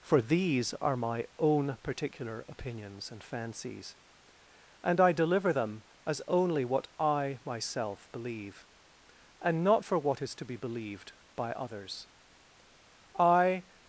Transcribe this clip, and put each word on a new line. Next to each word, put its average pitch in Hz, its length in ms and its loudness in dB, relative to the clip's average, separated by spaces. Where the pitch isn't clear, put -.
For 143 200 4
these 143 540 2
are 135 220 0
my 117 280 -2
own 143 460 2
particular 120 680 -6
opinions 104 600 -10
and 110 120 -14
fancies, 113 720 -10
and 175 160 2
I 180 120 8
deliver 175 420 2
them 110 320 -2
as 156 200 -2
only 175 380 2
what 131 240 0
I 143 460 0
myself 113 680 -6
believe, 113 520 -8
and 165 200 2
not 202 220 4
for 196 160 0
what 143 240 2
is 139 140 -6
to 131 100 -10
be 120 120 -8
believed 113 560 -8
by 117 180 -4
others. 104 580 -10
I 180 440 6